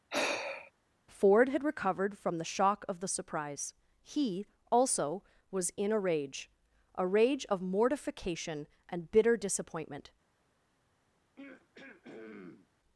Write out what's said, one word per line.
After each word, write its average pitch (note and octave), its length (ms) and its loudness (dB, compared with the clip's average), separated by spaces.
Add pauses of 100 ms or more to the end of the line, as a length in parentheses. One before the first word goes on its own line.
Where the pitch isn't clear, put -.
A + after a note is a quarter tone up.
(1080)
Ford G#3+ 400 6
had C4+ 140 -2
recovered G3 540 -2
from F3 200 -4
the D#3+ 60 -6
shock G3+ 440 0
of E3+ 120 -8
the F3+ 80 -8
surprise. D3 680 -8 (300)
He, G#3 420 -2 (260)
also, G3+ 520 2 (280)
was F#3 240 -2
in G3+ 160 0
a A3 80 2
rage D#3 520 -2 (420)
a F#3 140 0
rage A#3 380 4
of F#3 160 0
mortification F#3 1040 -2 (220)
and F3 200 -6
bitter A3 260 6
disappointment. E3+ 760 -8 (2750)